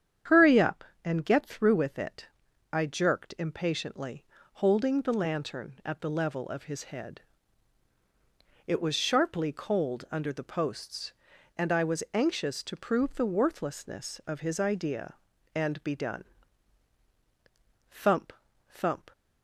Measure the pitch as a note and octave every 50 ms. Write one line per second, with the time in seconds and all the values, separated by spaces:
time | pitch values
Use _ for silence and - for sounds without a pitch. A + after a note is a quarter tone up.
0 | _ _ _ _ _ - D#4+ E4 E4 D#4 C4 A3+ E3 - - _ - - _ _
1 | - E3+ E3 E3 D3+ - G#3+ D4 - - - - G#3+ G#3 A3+ E3 D3 C#3 - -
2 | G2 - _ - - - _ _ _ _ _ _ _ _ - D#3+ D#3+ D3 - -
3 | F3 F3+ C3 - - _ - - E3+ D#3+ - - F3+ E3+ D#3 - - D3 - -
4 | C#3 C3 - - _ _ _ - - _ _ - - G3 G3 A3 A#3 C4 C4+ C#4
5 | C4 C4 A#3 A3 F3 E3 D#3 D3+ D3 - - C3 A2+ - C3 - _ - D#3 _
6 | - D#3 D3+ D#3+ D#3+ D#3 C#3+ C3+ B2 - A#2 C#3 - - C#3+ - - - - B2+
7 | A2+ A#2 - - _ _ _ _ _ _ _ _ _ _ _ _ _ _ _ _
8 | _ _ _ _ _ _ _ _ _ _ _ _ _ - E3+ - E3+ D#3 D3 -
9 | - - - B3+ E4 F4 - F3 D#3+ D3+ C#3+ - - - G#3+ G3 D#3 B2+ B2 B2+
10 | - _ - D#3 D3+ D3 C#3 C#3 C3 - - F3 E3 C3 G#2 - - - - -
11 | - - _ _ _ _ - - - _ _ - F3 D#3+ F3 E3 E3 D#3+ E3 D#3+
12 | - _ - G#3+ C4+ E4 - - - C#3+ C3+ - - - F3+ - - - A3+ A#3+
13 | C4+ C#4 - - B3+ G#3 F3 G3 B3 E4 - - - C#3+ - - - - - -
14 | - - - - _ - D#3 C#3+ D#3 E3 D#3+ G3+ G3 G3+ G#3 F3+ E3+ D3 C3+ A2+
15 | - - - _ _ _ _ _ _ _ _ D#3+ D#3 D3+ D3+ D3 _ D3+ C#3+ C#3
16 | C#3+ A#2+ - - - _ _ _ _ _ _ _ _ _ _ _ _ _ _ _
17 | _ _ _ _ _ _ _ _ _ _ _ _ _ _ _ _ _ _ - -
18 | - G#3 F#3 D#3+ - - - _ _ _ _ _ _ _ - - - F3 C#3+ -
19 | _ - _ _ _ _ _ _